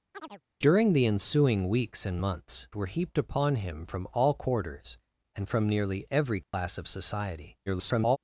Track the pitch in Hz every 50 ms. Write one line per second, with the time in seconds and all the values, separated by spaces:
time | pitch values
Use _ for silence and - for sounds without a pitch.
0 | _ _ _ 403 311 - 208 190 _ _ _ _ - 143 170 208 233 220 175 139
1 | 123 113 104 98 - - - 147 147 131 110 98 92 90 107 127 120 - - -
2 | - 101 90 87 92 98 90 87 _ - - - - _ - 104 98 90 - 165
3 | 180 - _ 156 - - - 139 143 147 143 117 98 90 80 78 85 - - 92
4 | 95 - - 117 127 143 147 - - 131 127 110 90 - 71 - _ - - _
5 | _ _ _ _ _ _ _ - 98 - - 113 107 104 104 104 101 98 95 98
6 | - - - 147 151 123 110 92 - _ - 90 90 90 - - 87 - - 95
7 | - - - 104 104 98 82 78 78 - - _ _ 98 95 90 - - 127 113
8 | 110 117 135 -